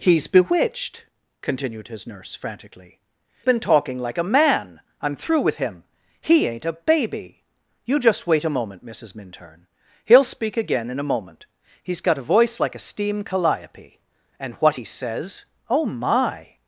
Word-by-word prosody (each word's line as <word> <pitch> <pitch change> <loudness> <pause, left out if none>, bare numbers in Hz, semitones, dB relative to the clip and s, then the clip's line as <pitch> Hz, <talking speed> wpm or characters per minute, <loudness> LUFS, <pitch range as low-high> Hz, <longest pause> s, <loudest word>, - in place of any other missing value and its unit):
"He's 170 -5 +5
bewitched," 350 - +2 0.4
continued 125 -6 -5
his 110 -4 -7
nurse, 95 -5 -8
frantically. 90 -1 -11 0.4
"Been 245 -1 +1
talking 130 -8 +2
like 120 -1 -6
a 170 +5 -2
man. 265 - +2 0.2
I'm 145 0 -2
through 320 - 0
with - - 0
him. - - -6 0.3
He 330 0 +4
ain't 115 +6 -7
a 165 - -2
baby! 250 - -2 0.4
You 280 +5 +1
just 230 -8 +3
wait 160 -3 +2
a 155 -4 -2
moment, 100 -7 -6
Missus 115 -3 -6
Minturn. 90 -4 -17 0.4
He'll 250 +5 +9
speak 220 -2 -1
again 125 - -2
in 125 +2 -6
a 140 0 -4
moment. 95 -10 -5 0.4
He's 180 -1 -1
got 160 - +1
a 135 - -8
voice 235 - +4
like - - -1
a - - +3
steam 205 0 0
calliope. 185 -4 -3 0.4
And 130 -3 -8
what 155 -2 +4
he 125 - -9
says! 130 - 0 0.2
Oh, 285 +6 +1
my!" 120 -1 -2
155 Hz, 165 wpm, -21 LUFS, -, 0.4 s, He'll